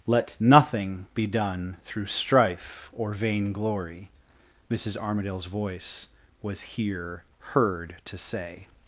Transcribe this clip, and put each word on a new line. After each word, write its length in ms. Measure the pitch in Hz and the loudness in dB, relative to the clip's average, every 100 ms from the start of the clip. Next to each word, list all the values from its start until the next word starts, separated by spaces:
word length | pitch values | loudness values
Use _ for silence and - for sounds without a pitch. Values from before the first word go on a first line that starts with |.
| - | 4
"'Let 260 | 117 - - | 2 2 2
nothing 640 | 113 143 - 113 95 92 95 | 10 10 8 -4 -4 -8 -8
be 140 | - 107 | -4 -2
done 480 | 110 101 90 90 92 | -2 -2 -4 -6 -10
through 240 | - 110 98 | -10 -8 -4
strife 840 | - - 135 107 90 - - - | -4 4 6 6 0 -12 -14 -14
or 220 | - 107 | -6 -4
vainglory,'" 960 | 104 110 104 101 98 107 104 85 85 101 _ _ _ _ _ _ | -2 0 0 -2 -2 -2 -2 -6 -10 -18 _ _ _ _ _ _
Missus 260 | 113 110 95 | -4 -2 -4
Armadale's 500 | 107 104 98 92 90 | -2 -2 -2 -6 -6
voice 600 | 101 101 92 - - - _ _ _ | -6 -4 -6 -6 -6 -8 _ _ _
was 200 | 104 95 | -8 -8
here 640 | - - 104 92 87 90 _ _ - | -8 -4 -2 -2 -6 -10 _ _ 0
heard 420 | 139 110 87 82 80 | 2 2 0 -8 -12
to 120 | - 95 | -10 -6
say. 520 | - 107 87 90 92 - | -4 -4 -8 -14 -20 -20